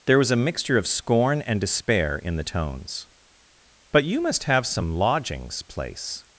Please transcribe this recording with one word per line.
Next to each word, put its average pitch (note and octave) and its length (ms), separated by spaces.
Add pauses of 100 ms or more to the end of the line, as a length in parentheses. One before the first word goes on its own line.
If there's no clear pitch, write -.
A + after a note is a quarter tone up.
There C3+ 120
was B2+ 140
a B2+ 40
mixture C3 420
of G2 100
scorn C3 560
and G#2+ 180
despair F2 560
in E2+ 180
the D#2+ 80
tones. D2 640 (840)
"But D3 120
you A3 180
must E4 220
have C3 220
some E2+ 260
lodgings F2+ 720
place?" - 640 (140)